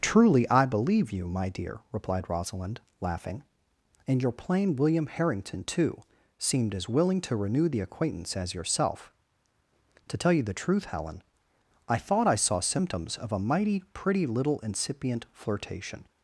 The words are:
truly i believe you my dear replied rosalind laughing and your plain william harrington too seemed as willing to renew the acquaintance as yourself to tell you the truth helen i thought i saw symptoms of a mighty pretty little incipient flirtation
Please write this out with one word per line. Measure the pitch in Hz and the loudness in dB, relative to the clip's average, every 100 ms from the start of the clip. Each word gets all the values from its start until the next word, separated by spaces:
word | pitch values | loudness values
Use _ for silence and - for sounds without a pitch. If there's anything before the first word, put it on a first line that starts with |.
truly | - 214 233 135 117 | 6 8 8 6 6
i | 123 | 4
believe | 135 107 135 214 139 | 4 2 2 2 2
you | 95 87 | -2 -2
my | 92 95 | -2 -2
dear | 92 87 - _ | -4 -8 -8 _
replied | 107 - 92 92 | -8 -2 -2 -2
rosalind | 85 87 92 92 117 _ _ | -4 -4 -6 -6 -8 _ _
laughing | 90 82 - 104 - _ _ _ _ _ - | -4 -4 -6 -10 -12 _ _ _ _ _ 0
and | 131 | 2
your | 127 | 2
plain | 117 - 185 202 131 | -2 0 2 2 2
william | 151 165 147 | 4 2 0
harrington | - 165 98 - 92 | 0 0 0 -6 -8
too | - - 147 - - _ _ _ | -4 0 0 -2 -16 _ _ _
seemed | - 135 110 | 0 2 0
as | 98 - | -2 0
willing | 123 180 190 | 2 2 0
to | - 113 | 0 -2
renew | 101 123 170 | 0 2 2
the | 123 | 0
acquaintance | 95 - 160 87 - 98 | -4 -2 -4 -4 -6 -6
as | 90 | -4
yourself | 90 90 - 120 - - _ _ _ _ _ _ _ _ _ - | -6 -4 0 0 -2 -14 _ _ _ _ _ _ _ _ _ -10
to | - | 0
tell | 175 | 2
you | 170 | 4
the | 107 | 0
truth | 92 - 196 - | -4 -2 -2 -2
helen | 82 80 85 _ _ _ _ _ _ - | -6 -6 -10 _ _ _ _ _ _ -2
i | 113 | -2
thought | - 202 220 | 2 2 2
i | 113 | 2
saw | - 90 | 0 0
symptoms | - - 180 90 82 - | 0 -2 -2 -4 -6 -8
of | 107 | -4
a | 98 | -2
mighty | 101 160 208 196 - | 0 0 0 -2 -6
pretty | - 190 196 147 | -6 -2 0 0
little | 113 139 147 | 0 0 -2
incipient | 110 95 - 135 131 120 - | -4 -6 -6 -4 -4 -4 -8
flirtation | - - 104 - 95 - - - _ | -8 -4 -4 -4 -10 -10 -14 -18 _